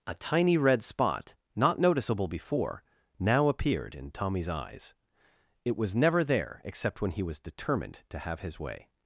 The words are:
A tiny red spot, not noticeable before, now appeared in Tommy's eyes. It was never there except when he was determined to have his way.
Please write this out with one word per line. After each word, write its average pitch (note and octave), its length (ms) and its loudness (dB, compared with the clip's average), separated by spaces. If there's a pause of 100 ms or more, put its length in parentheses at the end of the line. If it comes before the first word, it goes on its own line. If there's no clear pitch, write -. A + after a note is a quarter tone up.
A F2+ 80 -6
tiny F3 420 4
red C3 260 4
spot, - 520 -2 (200)
not C3 220 2
noticeable B2 500 2
before, E2+ 540 -4 (380)
now B2+ 300 4
appeared G2+ 440 -2
in C#2+ 160 -10
Tommy's F#2+ 400 -2
eyes. C#2+ 460 -8 (680)
It A#2+ 140 0
was G2+ 180 -2
never D#3+ 280 4
there B2 400 -2
except - 400 -4
when F#2+ 80 0
he G2+ 100 -4
was E2 180 -4
determined E2+ 720 -4
to - 80 -10
have E2 220 -6
his E2 200 -10
way. A#1+ 300 -8 (160)